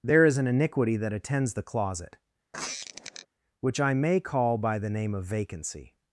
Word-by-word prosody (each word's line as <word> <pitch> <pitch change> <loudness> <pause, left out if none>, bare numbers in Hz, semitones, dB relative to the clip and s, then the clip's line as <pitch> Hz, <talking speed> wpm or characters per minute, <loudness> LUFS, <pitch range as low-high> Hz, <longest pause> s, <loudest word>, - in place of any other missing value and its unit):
There 160 +2 +8
is 145 -3 +5
an 130 - +1
iniquity 125 -3 +2
that 110 0 -3
attends 130 +3 -1
the 105 - -5
closet, 95 -6 -5 1.4
which 130 +1 -1
I 140 -1 +3
may 160 +8 +3
call 120 -9 +1
by 110 -1 -1
the 110 +1 -4
name 105 0 -3
of 95 -2 -5
vacancy. 90 - -7
115 Hz, 165 wpm, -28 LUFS, 105-135 Hz, 1.4 s, There